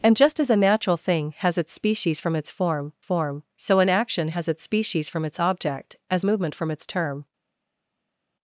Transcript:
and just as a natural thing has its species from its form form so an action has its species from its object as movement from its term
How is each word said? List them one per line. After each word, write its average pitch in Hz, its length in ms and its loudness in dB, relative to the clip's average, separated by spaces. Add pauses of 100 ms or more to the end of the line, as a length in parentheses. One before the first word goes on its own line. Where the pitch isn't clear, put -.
and 220 140 6
just 294 220 4
as 285 100 0
a 226 80 6
natural 196 400 2
thing 156 400 -2
has 180 220 0
its 165 120 -4
species 214 480 0
from 165 160 -2
its 156 140 -4
form 151 500 -2
form 151 440 -4 (120)
so 190 220 2
an 190 100 4
action 185 400 0
has 165 200 -4
its 160 140 -4
species 208 460 -2
from 160 160 -4
its 151 140 -6
object 170 560 -4 (140)
as 185 160 0
movement 190 320 0
from 160 160 -4
its - 160 -6
term 147 400 -4 (1200)